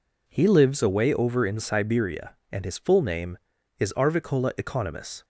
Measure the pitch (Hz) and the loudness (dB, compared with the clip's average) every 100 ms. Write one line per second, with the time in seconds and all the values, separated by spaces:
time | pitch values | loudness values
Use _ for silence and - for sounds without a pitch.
0 | _ _ _ - 185 180 135 139 110 98 | _ _ _ 0 4 6 6 4 0 2
1 | 123 - 120 123 117 110 - 107 107 117 | 0 2 0 0 -2 -2 -2 -2 0 0
2 | 98 78 - _ _ 98 95 - - 190 | 0 -6 -12 _ _ -8 -8 -6 2 2
3 | 131 85 87 87 _ _ _ _ 101 - | 2 -4 -6 -10 _ _ _ _ -4 0
4 | 139 165 - 135 123 - - 131 92 73 | 0 0 -2 -2 -2 -4 -6 -4 -6 -8
5 | - - | -14 -16